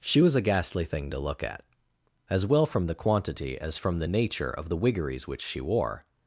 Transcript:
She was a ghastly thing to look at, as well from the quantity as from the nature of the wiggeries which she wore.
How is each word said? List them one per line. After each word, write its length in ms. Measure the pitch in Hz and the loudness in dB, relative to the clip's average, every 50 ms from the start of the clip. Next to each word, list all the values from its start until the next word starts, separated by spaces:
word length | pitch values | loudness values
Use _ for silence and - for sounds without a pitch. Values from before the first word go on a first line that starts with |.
She 180 | - - - | -2 4 4
was 160 | - 175 175 139 | 6 6 6 4
a 80 | 127 | 4
ghastly 440 | 98 104 98 95 87 - - 92 82 | 4 4 2 2 0 0 -2 -2 -2
thing 240 | - - 78 71 71 | -2 -2 -4 -4 -4
to 100 | 67 67 | -6 -4
look 240 | 71 71 71 - - | -4 -4 -4 -4 -6
at, 200 | 52 - - _ _ _ _ _ _ _ _ _ _ _ _ _ _ | -8 -8 -10 _ _ _ _ _ _ _ _ _ _ _ _ _ _
as 160 | 92 92 98 | 0 0 2
well 200 | 101 143 151 156 | 4 4 4 4
from 200 | - - 107 90 | 2 2 0 0
the 100 | 85 - | 0 -2
quantity 640 | - - 110 107 101 98 - - - 73 65 65 - | 0 2 2 2 2 2 -2 -6 -4 -6 -6 -6 -6
as 180 | - 80 - | -6 -6 -6
from 220 | - - 98 87 85 | -2 -2 0 0 0
the 80 | 80 | 0
nature 440 | 80 92 110 120 107 - - 73 64 | 0 0 0 0 0 -2 -4 -4 -4
of 180 | - - 80 80 | -4 -6 -4 -4
the 80 | 85 | -2
wiggeries 500 | 82 101 127 117 92 78 69 65 65 - | 2 2 2 2 0 -2 -4 -4 -6 -6
which 160 | - 69 - | -8 -8 -8
she 180 | - - - - | -8 -8 -6 -6
wore. 460 | 64 78 104 117 71 57 53 - _ _ _ _ _ | -2 0 0 0 0 -2 -4 -8 _ _ _ _ _